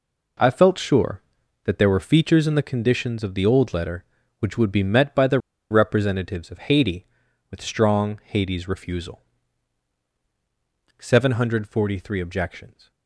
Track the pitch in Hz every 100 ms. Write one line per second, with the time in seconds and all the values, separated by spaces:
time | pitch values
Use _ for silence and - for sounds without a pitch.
0 | _ _ _ - 120 - 185 185 - 131
1 | 90 - _ _ _ _ - 95 101 95
2 | - 156 160 165 156 147 - 123 113 123
3 | 123 113 104 95 98 131 123 85 85 87
4 | _ _ _ _ 104 - 110 101 95 113
5 | 143 - 135 135 - _ _ 107 107 107
6 | 101 95 90 90 - - - 147 123 87
7 | _ _ _ _ _ - - - 107 104
8 | 104 104 _ 107 95 90 90 95 - 87
9 | 82 - _ _ _ _ _ _ _ _
10 | _ _ _ _ _ _ _ _ _ _
11 | - 120 131 117 120 113 104 113 104 98
12 | - 98 87 95 85 - - _ _ _